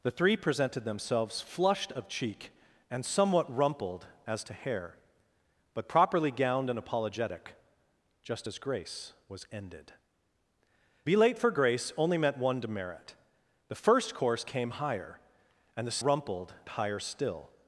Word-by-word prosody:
The 125 Hz, -, +1 dB
three 185 Hz, -, +5 dB
presented 140 Hz, -, 0 dB
themselves 115 Hz, +1 st, -2 dB
flushed 195 Hz, -, +1 dB
of -, -, -8 dB
cheek 110 Hz, -7 st, -5 dB, 0.4 s
and 125 Hz, 0 st, -5 dB
somewhat 175 Hz, -4 st, +3 dB
rumpled 140 Hz, -, 0 dB, 0.2 s
as -, -, -4 dB
to -, -, -12 dB
hair, -, -, -6 dB, 0.8 s
but -, -, -7 dB
properly 170 Hz, -3 st, +5 dB
gowned 130 Hz, 0 st, +1 dB
and 120 Hz, -2 st, -1 dB
apologetic, 110 Hz, 0 st, -4 dB, 0.7 s
just -, -, -6 dB
as -, -, -8 dB
grace -, -, -6 dB
was 95 Hz, -1 st, -13 dB
ended. 100 Hz, -5 st, -13 dB, 1.1 s
Be 180 Hz, +7 st, +4 dB
late 225 Hz, +2 st, +7 dB
for 235 Hz, +1 st, +5 dB
grace 125 Hz, -, +2 dB
only 165 Hz, +3 st, +3 dB
meant 140 Hz, -4 st, +2 dB
one 130 Hz, 0 st, +1 dB
demerit; 95 Hz, -6 st, -8 dB, 0.5 s
the -, -, -7 dB
first 230 Hz, +1 st, +4 dB
course 115 Hz, -, 0 dB
came 120 Hz, -2 st, -3 dB
higher, 145 Hz, +4 st, -5 dB, 0.6 s
and 115 Hz, +2 st, -4 dB
the 115 Hz, -, -1 dB
rumpled 140 Hz, -, 0 dB
higher 105 Hz, -1 st, -3 dB
still. 100 Hz, 0 st, -5 dB
130 Hz, 140 wpm, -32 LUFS, 115-160 Hz, 1.1 s, late